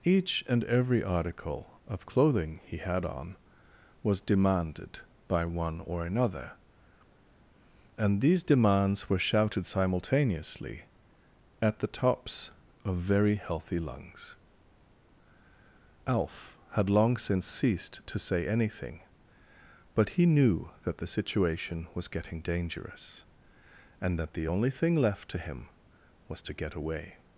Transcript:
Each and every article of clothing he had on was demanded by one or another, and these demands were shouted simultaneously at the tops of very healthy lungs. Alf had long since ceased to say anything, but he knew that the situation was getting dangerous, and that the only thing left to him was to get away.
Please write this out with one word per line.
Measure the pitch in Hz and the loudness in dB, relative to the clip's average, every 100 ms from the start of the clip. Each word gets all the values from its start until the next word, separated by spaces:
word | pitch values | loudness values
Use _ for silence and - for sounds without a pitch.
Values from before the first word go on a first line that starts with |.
Each | 175 190 180 - - | 6 4 4 -4 0
and | 120 | 0
every | - 120 127 120 | 2 2 4 0
article | 95 87 85 - - 71 - - | 2 0 0 -6 -6 -6 -10 -20
of | - 92 - | -10 -10 -2
clothing | 127 151 120 80 78 | 4 4 4 -2 -8
he | - 85 | -10 -8
had | - 90 | -2 -2
on | 85 - 82 95 _ _ - - - - | -2 -6 -12 -16 _ _ -20 -20 -20 -4
was | 110 95 | -2 0
demanded | - 101 95 92 80 - - - - _ _ | 2 4 4 2 -2 -8 -14 -16 -20 _ _
by | 87 | -2
one | 85 85 82 80 | 0 -2 -4 -6
or | - 85 85 | -6 -6 -2
another, | 104 120 82 62 - _ _ - _ _ _ _ _ _ _ _ _ - - | 0 0 -2 -12 -16 _ _ -20 _ _ _ _ _ _ _ _ _ -20 -2
and | 104 101 | 0 4
these | 135 180 | 4 2
demands | - 139 110 98 98 101 - | 4 4 6 6 4 0 0
were | 92 - | 0 2
shouted | 110 107 - | 2 2 0
simultaneously | 90 98 92 92 - 135 135 82 78 - - - - _ _ _ _ _ _ _ | -2 0 0 0 0 2 2 -2 -6 -10 -10 -12 -18 _ _ _ _ _ _ _
at | 110 - | -2 0
the | 107 | -6
tops | - 127 120 - - - - - _ | 0 0 0 -4 -10 -10 -16 -20 _
of | 98 90 | -4 -4
very | 90 101 104 104 | 2 4 4 2
healthy | - 82 - 87 | -2 -8 -4 -4
lungs. | 80 65 80 - - - _ _ _ _ _ _ _ _ _ - - - - - - _ - | -4 -10 -16 -16 -16 -18 _ _ _ _ _ _ _ _ _ -20 -20 -20 -20 -20 -20 _ -2
Alf | 120 76 - - - - | 0 -2 -8 -20 -20 -4
had | - 98 | 0 4
long | 101 113 123 | 4 4 2
since | - 95 | 0 0
ceased | - - 135 90 - - - | 0 0 0 0 -4 -10 -8
to | 95 | -4
say | - 90 82 | -2 0 0
anything, | 113 107 - 62 71 - _ _ _ - - - - - | 0 0 -4 -12 -12 -20 _ _ _ -20 -20 -20 -20 -4
but | - 104 | 0 2
he | - | 4
knew | 175 147 131 82 85 - | 4 6 6 4 -4 -8
that | - - | -8 -6
the | 90 | -4
situation | - - 107 87 82 - 82 80 | -4 -2 2 2 0 -6 -8 -6
was | - - | -6 -6
getting | 82 - 82 | -6 -8 -8
dangerous, | 82 85 85 - - - - - - - - - - - - - | -4 -2 -4 -6 -12 -12 -12 -14 -20 -20 -20 -20 -20 -20 -20 -6
and | 92 85 | -2 -2
that | 78 | -2
the | - 80 | -4 -2
only | 90 123 | 0 0
thing | - 165 | 0 0
left | 165 113 98 - | 2 2 0 -8
to | 90 | -8
him | 82 67 58 _ - _ _ _ - | -8 -10 -12 _ -20 _ _ _ -10
was | 80 | -10
to | - | -8
get | 76 78 | -8 -8
away. | 80 78 78 82 - _ | -6 -6 -6 -8 -18 _